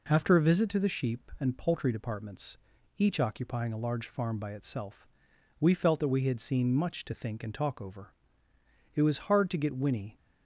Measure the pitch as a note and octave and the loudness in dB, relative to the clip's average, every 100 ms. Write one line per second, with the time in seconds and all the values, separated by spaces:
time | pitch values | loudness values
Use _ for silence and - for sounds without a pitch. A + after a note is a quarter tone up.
0 | - D#3 - F3 D#3 E3+ G#3+ G3+ F#3+ - | 2 0 6 6 6 4 2 0 -2 0
1 | A#2+ A#2+ - - C3 B2+ - E3 C3 A2 | -2 -2 -8 -2 -2 0 -2 2 0 0
2 | B2 G#2 G#2 F#2 - - _ _ _ - | -4 -6 -8 -12 -14 -16 _ _ _ 0
3 | G3+ - A2+ - B2+ A#2+ A#2 A2 A#2+ A#2+ | 0 2 -2 -2 -6 -4 -4 -4 -2 -4
4 | - - A#2 A2 G#2 G#2 - B2 G2+ - | -6 -4 -2 -2 -4 -8 -8 -8 -8 -12
5 | - _ _ _ _ _ D#3+ F#3 E3+ D#3+ | -20 _ _ _ _ _ 2 4 4 4
6 | C#3+ C3+ C3 A#2+ - C3 B2 C3 E3+ - | 2 2 0 -2 0 2 4 2 0 -6
7 | - F#2 A#2 A2 A2 - D3 - G2 G2 | -10 -8 -6 -6 -8 -4 -4 -4 -12 -12
8 | G2 _ _ _ _ _ _ _ _ - | -18 _ _ _ _ _ _ _ _ 2
9 | D3+ C#3+ - G3+ F#3+ E3 D3 C3 C#3 A#2 | 2 2 2 2 2 0 -2 -2 -2 -2
10 | G2+ - _ _ | -6 -16 _ _